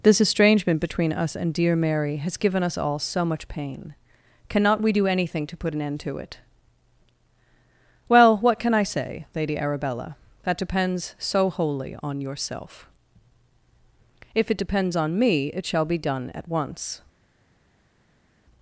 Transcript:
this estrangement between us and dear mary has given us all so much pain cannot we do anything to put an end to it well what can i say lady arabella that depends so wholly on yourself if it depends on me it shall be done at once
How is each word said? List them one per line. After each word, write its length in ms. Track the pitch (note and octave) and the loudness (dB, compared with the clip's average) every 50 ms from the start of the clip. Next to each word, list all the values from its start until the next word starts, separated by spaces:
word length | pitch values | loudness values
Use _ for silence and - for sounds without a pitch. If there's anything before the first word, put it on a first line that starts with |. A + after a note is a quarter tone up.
| - | 8
this 180 | G#3+ G#3 - | 6 6 6
estrangement 580 | A3 - - - G#3 G#3 G#3+ G#3 - F3+ E3 D3+ | 4 2 4 4 6 6 6 4 2 0 0 0
between 340 | F3 E3 - - E3+ D#3+ D#3 | -2 -4 -2 -2 -2 -2 0
us 220 | - E3+ D#3 - | -2 -2 -4 -4
and 180 | F3 F3+ E3+ D3+ | -4 -4 -4 0
dear 220 | - E3+ E3+ E3+ | 0 2 2 2
mary 420 | E3 D#3+ D#3 D#3 D3+ D3+ D3 D3 | 2 2 0 0 0 -2 -2 -4
has 180 | D3 C#3+ F3+ - | -4 -4 -6 -4
given 280 | - - G3+ F3+ F#3+ F3+ | 0 0 0 2 2 -2
us 140 | F3 - | -2 -4
all 200 | - C#3+ D3 C#3+ | -4 -4 -4 -4
so 260 | D3 - - - F3+ E3+ | -4 -6 -4 -2 -2 0
much 240 | E3+ D#3+ D#3 - | 0 -2 -4 -6
pain 460 | _ - D#3+ C#3+ C#3 C3+ - - D3+ D3 _ _ _ _ _ _ _ _ _ _ - | _ -10 -8 -8 -8 -10 -12 -14 -16 -16 _ _ _ _ _ _ _ _ _ _ -2
cannot 320 | - G#3 G#3 G#3 G#3+ G#3+ | 0 2 4 4 2 4
we 100 | G#3+ A3 | 2 2
do 140 | G3+ G#3 G3 | 2 2 2
anything 400 | F#3+ F#3 F#3 F3+ D#3+ - D#3+ D3 | 2 2 0 -2 -2 -2 -6 -6
to 100 | D3 - | -6 -8
put 180 | - - E3 D3+ | -6 -6 -4 -4
an 60 | D3+ | -4
end 180 | D3 C#3+ C#3+ D3 | -4 -4 -6 -6
to 180 | - D3 C#3 | -6 -8 -8
it 220 | D3 - - - - _ _ _ _ _ _ _ _ _ _ _ _ _ _ _ _ _ _ _ _ _ _ _ _ _ _ _ _ _ _ _ _ _ _ | -8 -10 -12 -16 -20 _ _ _ _ _ _ _ _ _ _ _ _ _ _ _ _ _ _ _ _ _ _ _ _ _ _ _ _ _ _ _ _ _ _
well 280 | A#3 A#3+ A#3+ A3+ A3 | 8 8 10 8 6
what 200 | G3 A3 A#3+ A3 | 6 2 2 2
can 160 | - - A#3 A3+ | 2 0 2 2
i 80 | G#3+ | 2
say 460 | G3+ - - D3+ B2 - - D#3 D#3 _ _ | 2 0 -2 -4 -4 -4 -8 -10 -12 _ _
lady 240 | D#3+ D#3 D3 D3+ - | -6 -4 -2 -2 -4
arabella 580 | C#3+ D3 D3 C#3 D3 C#3 B2 A#2 A#2+ - D3 _ - - _ _ - | -2 -2 -2 -2 -4 -4 -4 -6 -8 -10 -12 _ -20 -20 _ _ -6
that 120 | F#3 F3 | -4 -4
depends 580 | - F#3 - F#3 F#3+ F#3 F#3 F#3 F3+ - - - _ | -4 -4 -2 0 0 0 0 -2 -4 -6 -8 -10 _
so 320 | - - - G3 F#3+ F#3+ | -8 0 2 2 2 2
wholly 460 | E3+ - E3+ D3+ C#3+ C3+ C3 - - - | 0 0 -2 -2 -2 -4 -6 -8 -10 -8
on 200 | - D3 C#3 C#3 | -8 -6 -6 -6
yourself 680 | C#3 C3+ C#3 - - - - - - - - - - - _ _ _ _ _ - _ _ _ _ _ _ _ _ _ _ _ _ _ _ _ _ _ _ _ _ - _ - | -6 -6 -6 -8 -8 -8 -8 -10 -10 -14 -18 -20 -20 -20 _ _ _ _ _ -20 _ _ _ _ _ _ _ _ _ _ _ _ _ _ _ _ _ _ _ _ -20 _ -2
if 160 | A3+ A3 - | -2 0 0
it 60 | A3 | 0
depends 400 | - G3 - G3 G3+ F#3+ F#3 E3 | -2 -2 -2 0 0 0 0 0
on 220 | E3+ D#3 D#3 E3 G3+ | 0 0 0 2 2
me 300 | B3+ B3 F3+ C#3+ C3+ D3 | 2 4 4 2 0 -2
it 180 | - F#3+ - | -6 -6 -6
shall 180 | - - E3 D#3 | -2 0 0 0
be 140 | D#3 E3+ E3 | 0 -2 -2
done 340 | - D3+ C3+ C3 B2 - - | -2 -2 -4 -4 -6 -8 -10
at 140 | D#3 - E3+ | -12 -8 -4
once 540 | E3 D#3+ C#3+ - - - - - - - - - _ _ _ _ _ _ _ _ _ _ _ _ _ _ _ _ _ _ _ _ _ _ _ _ _ _ _ _ _ _ | -4 -2 -2 -4 -8 -10 -10 -10 -10 -12 -16 -20 _ _ _ _ _ _ _ _ _ _ _ _ _ _ _ _ _ _ _ _ _ _ _ _ _ _ _ _ _ _